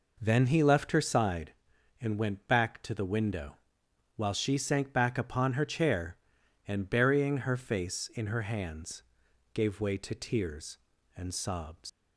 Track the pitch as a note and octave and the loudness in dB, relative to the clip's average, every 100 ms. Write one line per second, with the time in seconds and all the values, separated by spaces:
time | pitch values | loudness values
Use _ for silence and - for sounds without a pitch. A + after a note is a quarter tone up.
0 | _ _ G#2+ A#2 B2+ D#3+ D3 C#3+ - D#3+ | _ _ 2 4 6 6 6 6 4 0
1 | - B2 G#2+ E2+ D#2 _ _ _ _ _ | 4 2 2 0 -6 _ _ _ _ _
2 | A2+ G#2 G#2+ G2 - A#2+ A2 - - A2 | -4 0 -2 -4 2 2 2 -4 -8 -4
3 | F#2+ G#2+ G#2+ F#2 D2 - _ _ _ _ | -2 0 0 -2 -8 -16 _ _ _ _
4 | _ - G#2 G2 - C#3 - C#3+ C3+ B2+ | _ -4 -2 -2 0 -2 0 0 0 2
5 | A#2+ B2 A#2+ B2+ C3 B2+ - - D#3+ F#2+ | 2 0 -4 0 0 0 -4 0 0 0
6 | E2 - _ _ _ _ - G2+ F#2+ A#2+ | -4 -12 _ _ _ _ -6 -4 0 2
7 | B2+ C#3+ C#3+ C#3 B2+ B2+ - G#2 F2 - | 4 4 2 -2 -2 -4 -2 -2 -2 -6
8 | - - G#2+ A#2 G2+ A2+ F2+ D#2 D#2+ - | -8 -6 -4 -4 -4 -4 -6 -8 -12 -16
9 | _ _ _ _ _ - G#2+ G2 G2+ G2 | _ _ _ _ _ -2 0 0 -2 -2
10 | - G#2+ - A#2+ F2 D2+ - - _ _ | -6 -10 -2 -2 -2 -6 -14 -18 _ _
11 | _ - F2+ - - F2 D#2 D#2+ - _ | _ -10 -8 -6 -6 -6 -8 -14 -20 _
12 | _ | _